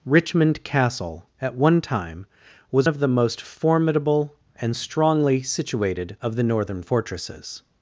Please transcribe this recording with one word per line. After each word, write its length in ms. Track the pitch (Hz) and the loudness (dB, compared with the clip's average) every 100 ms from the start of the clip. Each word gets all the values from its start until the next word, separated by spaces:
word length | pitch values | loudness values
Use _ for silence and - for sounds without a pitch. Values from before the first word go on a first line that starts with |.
Richmond 580 | 131 156 165 170 156 147 | 4 2 4 2 2 2
Castle 640 | - 139 123 - 87 80 _ _ | -2 0 0 0 -8 -10 _ _
at 140 | 131 123 | -8 2
one 260 | 151 170 | 4 4
time 440 | - 117 85 82 101 _ - - _ | 2 -4 -4 -12 -18 _ -20 -20 _
was 180 | 131 143 | 2 2
of 120 | 143 | 2
the 80 | 139 | 2
most 340 | 123 117 - | 2 2 -2
formidable 920 | - - 160 165 160 151 147 151 147 _ _ - | -14 -2 2 2 2 2 2 0 0 _ _ -6
and 160 | 117 120 | -4 -4
strongly 640 | - - 156 156 143 131 | -6 0 2 4 2 2
situated 760 | 131 - - 120 101 87 90 95 | -2 -6 -4 -2 -2 -2 -6 -6
of 140 | 120 | -4
the 80 | 113 | 0
northern 400 | 117 113 101 92 | 0 0 -2 -6
fortresses. 800 | 90 123 - 90 - - - - _ _ | -2 -2 -2 -10 -12 -14 -16 -18 _ _